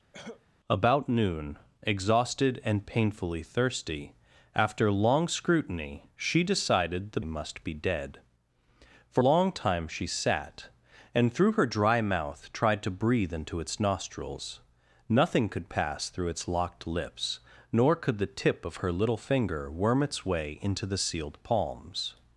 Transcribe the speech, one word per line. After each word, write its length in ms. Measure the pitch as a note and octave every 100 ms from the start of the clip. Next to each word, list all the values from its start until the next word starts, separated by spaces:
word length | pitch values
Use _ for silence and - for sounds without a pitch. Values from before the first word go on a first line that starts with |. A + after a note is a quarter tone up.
| _ - A3 G#3+ _ _ _
About 400 | G#2 A#2 C#3+ C3+
noon, 480 | A#2 G2+ D#2+ D2 D2 _ _
exhausted 800 | - G2 F#2+ A2+ B2 - C3+ B2
and 220 | - G#2 -
painfully 580 | A#2+ G#2+ F#2+ F2+ E2
thirsty, 720 | E2 - B2 - - D2+ C#2+ _ _ _ _ -
after 340 | G#2+ - G#2+
long 380 | G2+ A2 C#3+ E3+
scrutiny, 840 | - - E3+ - F2 D2 D2 - _
she 280 | - D#3+
decided 680 | F3 F#3+ - G#2 E2+ F2+ G#2
the 80 | A2
must 400 | E2 D#2 - -
be 80 | -
dead. 480 | D#2 F#2+ E2 C#2 - _ _ _ _ _ _ - - _
For 160 | -
long 320 | B2+ D#3+ F#3+
time 340 | - G#2 F2 D#2+
she 200 | - F2
sat, 640 | - B2+ E2 C#2+ - - _ _ - -
and 200 | A#2+ A#2+
through 180 | A#2+ G3+
her 140 | A3 C3+
dry 340 | G#2+ G#2 A#2
mouth 500 | G#2 F2+ D2 C#2+ -
tried 300 | - A2+ G#2
to 60 | G#2+
breathe 440 | F#2 A2+ B2 F2+
into 260 | E2 D#2 F2
its 200 | D#2 -
nostrils; 840 | G#2 F#2 - - C#2 C#2 - - _ _ _ _ -
nothing 400 | A2+ E3+ E3 G#2
could 180 | - F2
pass 400 | - D#2 C#2+ -
through 200 | - F2
its 200 | D#2+ -
locked 380 | F2 F2 - -
lips, 540 | E2+ D2 - - - - - _
nor 240 | A2+ C3
could 240 | E3 - G#2
the 80 | G2
tip 380 | - D#3 -
of 140 | F2 -
her 140 | F#2
little 260 | F2 A2+ A2
finger 520 | - C3+ G2+ D#2 C#2+
worm 320 | D#2+ G#2 C3
its 220 | C#3+ -
way 340 | F#2+ E2+ D2+ D2+
into 240 | G2 F#2+ G2
the 120 | G2
sealed 440 | - E2 D2+ -
palms. 720 | - A2+ D2+ B1+ F2+ - - - _